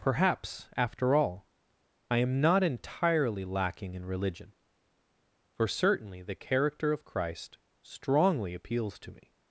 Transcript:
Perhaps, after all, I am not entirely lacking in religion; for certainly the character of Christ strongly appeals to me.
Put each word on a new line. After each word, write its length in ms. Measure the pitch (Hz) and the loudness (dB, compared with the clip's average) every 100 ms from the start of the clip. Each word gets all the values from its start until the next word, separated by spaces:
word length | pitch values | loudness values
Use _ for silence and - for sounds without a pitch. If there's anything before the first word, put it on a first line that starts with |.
Perhaps, 640 | 135 123 185 131 - - - | 0 2 2 0 -8 -14 -10
after 380 | - 123 - 127 | -2 -2 0 2
all, 380 | 147 120 92 _ _ _ _ _ _ _ | 4 2 -4 _ _ _ _ _ _ _
I 80 | 120 | 0
am 240 | 127 131 | 2 4
not 220 | 151 190 | 4 4
entirely 840 | 185 123 - - 170 165 131 101 | 2 -2 -8 -2 2 2 2 -2
lacking 480 | 92 95 92 - 95 | -2 0 -2 -2 -8
in 100 | 90 | -8
religion; 520 | 92 92 98 87 90 _ _ _ _ _ _ _ _ _ _ | -4 0 -2 -2 -18 _ _ _ _ _ _ _ _ _ _
for 140 | - 113 | -4 -2
certainly 560 | - 190 208 104 92 | 2 0 0 -4 -12
the 100 | 90 | -8
character 580 | 95 - 131 143 - 151 | -10 0 0 0 0 -2
of 140 | 151 | -2
Christ 540 | - 98 85 85 - - _ _ | -4 -4 -4 -6 -14 -20 _ _
strongly 720 | - - - 139 185 147 95 | -20 -10 2 4 4 2 -4
appeals 420 | 90 - 117 107 - | -6 -4 -4 -4 -8
to 140 | - | -16
me. 200 | 92 - _ _ | -16 -20 _ _